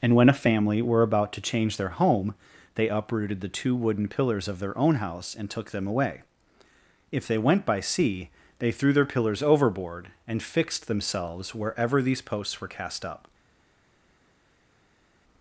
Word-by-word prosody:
And 120 -2 +5
when 120 +2 +10
a 140 0 +2
family 110 -2 +3
were 115 -1 +4
about 105 -2 +2
to 105 - -8
change 110 0 -1
their 95 -2 -2
home, 100 +3 +2 0.4
they 110 - +2
uprooted 105 -2 -3
the 100 - -5
two 125 +7 -1
wooden 110 -4 0
pillars 110 -3 -1
of 100 -3 -6
their 100 +1 -6
own 155 +5 +4
house 90 -8 -6
and 105 -2 -8
took 115 0 -8
them 100 -2 -5
away. 130 +5 -1 0.9
If - - -4
they 115 - +1
went 160 - +3
by - - +1
sea, 95 - 0 0.3
they 120 - +1
threw 140 +4 +2
their 145 0 +5
pillars 120 -3 -1
overboard, 95 - +2 0.2
and 115 -1 -3
fixed 165 -1 -2
themselves 95 -3 -4
wherever 115 +5 0
these 130 0 0
posts 105 -5 -5
were - - -7
cast - - -8
up. - - -10
110 Hz, 170 wpm, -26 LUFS, 100-125 Hz, 0.9 s, when